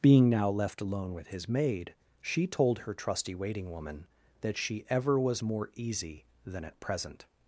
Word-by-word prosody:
Being 135 -3 +11
now 105 -4 +4
left 100 -1 -1
alone 95 -2 -3
with 85 -3 -11
his 95 -2 -8
maid, 120 -7 0 0.3
she 170 +3 +1
told 130 - +3
her - - -6
trusty 95 - -2
waiting 95 -1 -5
woman, 75 0 -10 0.3
"That 110 -1 -2
she 110 -1 -2
ever 130 +2 +4
was 125 -2 +1
more 110 -1 -2
easy 100 - -5 0.2
than - - -8
at - - -13
present. - - -5
105 Hz, 175 wpm, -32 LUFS, 95-125 Hz, 0.3 s, Being